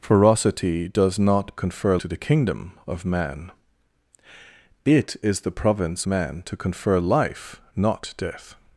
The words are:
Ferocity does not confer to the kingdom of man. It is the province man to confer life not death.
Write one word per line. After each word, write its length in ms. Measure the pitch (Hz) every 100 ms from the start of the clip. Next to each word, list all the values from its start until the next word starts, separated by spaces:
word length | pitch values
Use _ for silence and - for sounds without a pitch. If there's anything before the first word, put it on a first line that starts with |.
Ferocity 880 | - 104 104 110 107 - 92 82 85
does 300 | 104 95 92
not 360 | 101 101 95 -
confer 420 | 92 - 104 90
to 120 | 82
the 100 | 82
kingdom 640 | - 156 110 58 90 - -
of 180 | 87
man. 460 | 90 87 76 71 87 _ _ _ _ _ _ _ - - - - _ _
It 320 | - 151 - -
is 180 | 104 98
the 100 | -
province 560 | - 107 101 85 87 95
man 360 | 95 78 80
to 140 | - 104
confer 420 | 95 - 107 92
life 640 | 87 139 113 - - - _ -
not 380 | 104 - - -
death. 380 | 90 - - - _